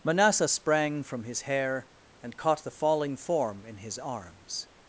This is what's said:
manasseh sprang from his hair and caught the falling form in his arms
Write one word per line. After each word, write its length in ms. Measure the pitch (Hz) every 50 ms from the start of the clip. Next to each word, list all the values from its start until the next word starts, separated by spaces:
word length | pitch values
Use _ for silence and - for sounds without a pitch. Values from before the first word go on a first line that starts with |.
| _
manasseh 440 | 156 165 185 202 214 202 - 170
sprang 560 | - - - - 160 151 156 151 151 147 147 135
from 220 | - 135 120 107
his 160 | 120 120 -
hair 460 | - 139 139 135 135 131 131 131 127 - - - - - - - -
and 140 | 120 120
caught 280 | - - 160 156 - -
the 80 | 135
falling 460 | - - 156 156 156 151 147 143 135
form 480 | - - - 175 156 131 110 101 101 101
in 120 | 113 110
his 200 | 95 104 113 -
arms 720 | 127 135 147 123 107 92 85 82 - - - - - - - - - -